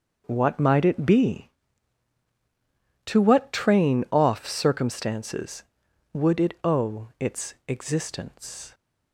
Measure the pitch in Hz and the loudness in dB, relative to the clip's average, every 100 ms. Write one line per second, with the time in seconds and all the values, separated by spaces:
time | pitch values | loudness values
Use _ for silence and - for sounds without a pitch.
0 | _ _ - 120 131 - 143 139 175 - | _ _ -6 0 0 2 2 4 2 0
1 | 139 226 190 87 - _ _ _ _ _ | 2 4 4 -2 -14 _ _ _ _ _
2 | _ _ _ _ _ _ _ _ _ _ | _ _ _ _ _ _ _ _ _ _
3 | - 220 202 269 - - - 208 156 127 | 0 2 6 4 2 -2 2 4 4 0
4 | - 147 147 107 - - 151 135 123 - | 0 2 2 0 -8 -2 0 0 -4 -2
5 | 113 110 110 - - - _ _ _ _ | -6 -6 -8 -10 -10 -14 _ _ _ _
6 | _ 147 156 170 170 - 170 151 110 107 | _ -2 0 2 -2 -2 -2 0 -2 -6
7 | 113 _ 131 - - - - 127 - 156 | -14 _ -6 -6 -14 -14 -10 -8 -4 -4
8 | - - 147 _ - - - _ _ _ | -4 -12 -12 _ -18 -18 -18 _ _ _
9 | _ | _